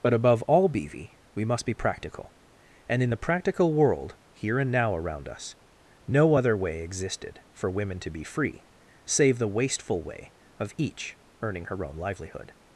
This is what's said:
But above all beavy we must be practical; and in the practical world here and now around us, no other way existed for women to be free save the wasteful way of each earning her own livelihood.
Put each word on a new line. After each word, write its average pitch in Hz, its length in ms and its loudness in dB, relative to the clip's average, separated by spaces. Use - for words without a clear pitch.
But 120 120 4
above 117 280 6
all 185 260 6
beavy 78 500 -6
we 104 100 -2
must 113 220 -2
be 117 80 -2
practical; - 600 -6
and 123 140 0
in 120 100 2
the 117 60 0
practical 175 580 0
world 104 400 4
here 113 300 -2
and 131 100 0
now 117 260 2
around 78 320 -6
us, - 280 -14
no 151 300 6
other 123 200 4
way 82 260 -2
existed 92 600 -8
for 98 200 -4
women 95 300 -4
to 85 100 -8
be 78 120 -10
free - 440 -4
save 135 320 4
the 117 80 0
wasteful 104 560 -2
way - 300 -12
of 104 180 -6
each - 400 -6
earning 92 240 -6
her 95 180 -6
own 73 140 -8
livelihood. - 560 -8